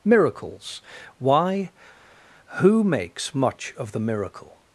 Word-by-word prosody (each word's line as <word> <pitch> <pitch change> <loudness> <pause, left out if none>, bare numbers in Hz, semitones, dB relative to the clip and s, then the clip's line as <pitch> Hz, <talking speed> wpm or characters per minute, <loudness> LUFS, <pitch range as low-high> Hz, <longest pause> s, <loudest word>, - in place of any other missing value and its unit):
Miracles 230 +2 +1 0.4
Why, 170 +8 +2 0.9
who 215 +4 +6
makes 190 -4 -2
much 125 -7 -2
of 105 - -10
the 110 - -5
miracle? 110 -4 -7
145 Hz, 100 wpm, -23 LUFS, -, 0.9 s, who